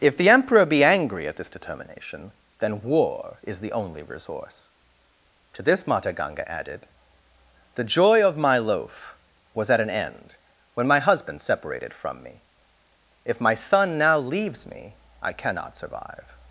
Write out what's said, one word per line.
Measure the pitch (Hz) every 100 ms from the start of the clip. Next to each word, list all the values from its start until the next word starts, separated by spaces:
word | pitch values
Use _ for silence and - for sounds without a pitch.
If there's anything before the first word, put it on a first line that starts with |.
If | 143 131
the | 180
Emperor | 254 262 226
be | 165 151
angry | 143 190 143 95 73
at | -
this | 85
determination, | - - 69 - - - 78 92 _ _ _
then | 107 104
war | 117 156 98 55 - -
is | - 92
the | 104
only | 113 95 76
resource.' | 76 71 - 76 - - - _ _ _ _ _ _ _ _
To | -
this | 107 190
Mata | - 107 101
Ganga | 85 73 73 -
added,' | 82 67 73 _ _ _ _ _ _ _ _ _
The | -
joy | 117 165 196 226
of | 202
my | 156 147 127
loaf | 110 92 58 - - - _ _ _
was | 113 107
at | 117
an | 107
end | 101 76 55 - - _ _ _
when | - 127
my | 143
husband | 165 180 - 147
separated | - 107 80 64 58
from | - 73 64
me. | 64 - _ _ _ _ _ _ _ _
If | - 117
my | 113
son | 113 - 196 196 156
now | 156 156
leaves | 127 180 214 127
me, | - - 101 - _ _
I | -
cannot | - - 90 -
survive.' | - - - - - - - -